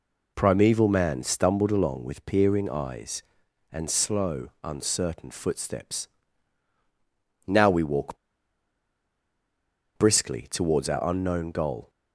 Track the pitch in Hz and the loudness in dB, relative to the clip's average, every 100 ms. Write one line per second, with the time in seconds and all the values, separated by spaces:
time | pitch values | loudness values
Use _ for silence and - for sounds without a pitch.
0 | _ _ _ - 101 95 107 113 107 98 | _ _ _ 2 4 6 4 6 4 4
1 | 85 65 65 - 92 101 101 104 82 65 | 2 -2 -4 2 2 4 2 2 0 -2
2 | 62 71 - 98 98 101 98 69 67 58 | -8 -10 -2 2 2 2 -2 -6 -6 -8
3 | 53 - _ _ _ _ _ 80 80 - | -12 -12 _ _ _ _ _ -10 -4 -2
4 | - 104 95 69 62 _ - 73 - - | -2 -2 -2 -4 -10 _ -10 -8 -6 -2
5 | 87 80 64 - 95 - - - - - | -2 -4 -12 -6 -6 -6 -8 -10 -8 -10
6 | - _ _ _ _ _ _ _ _ _ | -12 _ _ _ _ _ _ _ _ _
7 | _ _ _ _ - 104 104 87 78 71 | _ _ _ _ 0 4 6 4 0 -2
8 | - - _ _ _ _ _ _ _ _ | -4 -16 _ _ _ _ _ _ _ _
9 | _ _ _ _ _ _ _ _ _ _ | _ _ _ _ _ _ _ _ _ _
10 | 107 - - 60 - - 85 76 69 71 | 4 4 -2 -10 -8 -4 2 2 0 -2
11 | 85 92 92 87 82 85 76 58 - _ | -2 -2 -2 -2 -4 -4 -4 -4 -12 _
12 | _ | _